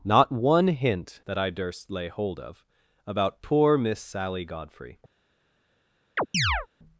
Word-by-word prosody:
Not 110 Hz, +8 st, +6 dB
one 150 Hz, +9 st, +4 dB
hint 125 Hz, -, -2 dB
that 100 Hz, -1 st, -5 dB
I 95 Hz, -1 st, +1 dB
durst 90 Hz, +1 st, -8 dB
lay 90 Hz, -3 st, -6 dB
hold 100 Hz, 0 st, -5 dB
of, -, -, -15 dB, 0.4 s
about 100 Hz, -2 st, -1 dB
poor 150 Hz, 0 st, +5 dB
Miss 110 Hz, -3 st, -1 dB
Sally 95 Hz, -2 st, -6 dB
Godfrey. 80 Hz, -7 st, -14 dB
100 Hz, 120 wpm, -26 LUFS, 90-130 Hz, 0.4 s, Not